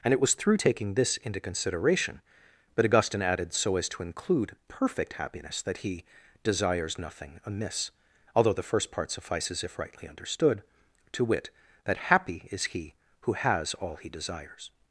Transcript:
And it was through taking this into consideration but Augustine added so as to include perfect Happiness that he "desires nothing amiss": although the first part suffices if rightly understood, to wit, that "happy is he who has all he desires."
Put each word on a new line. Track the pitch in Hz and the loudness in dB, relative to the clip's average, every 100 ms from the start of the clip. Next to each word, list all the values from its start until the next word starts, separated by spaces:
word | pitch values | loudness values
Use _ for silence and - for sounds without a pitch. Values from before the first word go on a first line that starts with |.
And | 120 | 4
it | 131 | 4
was | 127 | 4
through | - - | 4 4
taking | 214 139 - 104 | 4 4 2 0
this | 98 123 - | 0 0 0
into | 113 98 | -6 -6
consideration | - 90 - 85 123 185 - - _ _ - _ _ - | -6 -4 -4 0 2 2 0 -8 _ _ -20 _ _ 0
but | |
Augustine | 113 113 - 104 | 6 6 4 0
added | 92 90 85 | 0 0 -2
so | - 107 | -2 0
as | 92 85 | 0 -2
to | - | -6
include | 85 - - 170 104 - _ | -8 -8 0 2 2 -6 _
perfect | - 262 - - | -2 -2 0 -4
Happiness | - 78 - 80 - | -4 -8 -8 -8 -6
that | - 92 | -6 -4
he | 107 87 _ - - _ | -4 -6 _ -20 -20 _
"desires | 110 95 95 87 80 - | 0 2 2 2 -2 -6
nothing | 80 - 76 78 | -8 -10 -16 -12
amiss": | - 101 107 - - _ _ _ _ | -8 -4 -4 -4 -8 _ _ _ _
although | 117 113 | 4 6
the | 95 | 4
first | - 107 - | 0 0 0
part | - 78 | -4 -4
suffices | - - 85 - 87 | -6 -4 -4 -2 -4
if | 87 - | -6 -6
rightly | - - 80 | -10 -10 -16
understood, | 82 - - 156 104 - _ _ _ _ | -12 -10 2 4 4 -6 _ _ _ _
to | - | -2
wit, | 117 101 - _ _ _ | 0 0 -2 _ _ _
that | - 92 | -4 -2
"happy | - 185 185 85 - | 4 4 4 -10 -8
is | 98 | -6
he | - 92 76 _ _ _ | -4 -4 -8 _ _ _
who | - | -4
has | 98 131 92 78 | 0 2 2 -2
all | - 90 76 | -6 -8 -8
he | - | -12
desires." | 80 - 85 71 - - _ _ | -10 -8 -8 -12 -18 -20 _ _